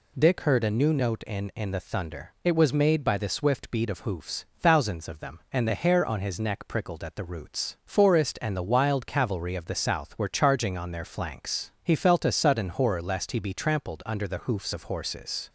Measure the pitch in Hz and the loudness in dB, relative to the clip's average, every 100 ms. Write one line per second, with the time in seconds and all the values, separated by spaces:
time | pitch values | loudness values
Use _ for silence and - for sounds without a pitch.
0 | _ - 156 185 151 127 107 107 151 151 | _ 4 4 4 2 4 2 2 2 2
1 | 120 113 - 98 101 - 104 95 - 104 | 0 -2 -4 -6 -6 -6 -4 -4 -4 -4
2 | 82 - 135 _ 175 165 151 147 151 156 | -4 -8 -14 _ 0 4 4 4 4 4
3 | 123 101 101 - 143 135 - 113 113 92 | 2 0 -2 0 0 0 -2 -2 -2 -2
4 | 117 85 - - - _ 170 160 107 85 | -4 -6 -6 -12 -12 _ 4 4 2 -4
5 | - 76 135 73 _ 131 113 117 175 180 | -8 -10 -12 -14 _ -2 0 0 2 2
6 | - 107 98 90 110 98 - 113 - 82 | 2 -2 -2 -2 -4 -4 -4 -4 -4 -8
7 | 82 - 87 85 - - - - - - | -8 -8 -8 -8 -8 -8 -8 -10 -2 4
8 | 202 170 143 - 113 92 90 123 143 139 | 6 6 2 -4 -4 -2 2 2 4 0
9 | - 147 117 90 87 90 85 92 - 85 | -2 -2 0 0 -2 -4 -4 -4 -2 -2
10 | 71 - 101 - 143 139 104 90 87 85 | -6 -6 -4 2 2 2 -2 -4 -6 -8
11 | 82 - 85 - - - - _ - 160 | -8 -6 -6 -6 -8 -10 -10 _ 0 2
12 | 180 175 120 - 151 120 95 - 127 90 | 4 4 2 2 2 2 -2 0 0 0
13 | 87 95 - 117 95 - 151 151 - 78 | -2 -4 -4 -4 -4 -4 -2 -2 -4 -8
14 | - 110 98 87 - 104 - 98 - 90 | -6 -4 -4 -4 -2 -4 -4 -8 -6 -6
15 | - 69 - - - | -6 -10 -10 -10 -10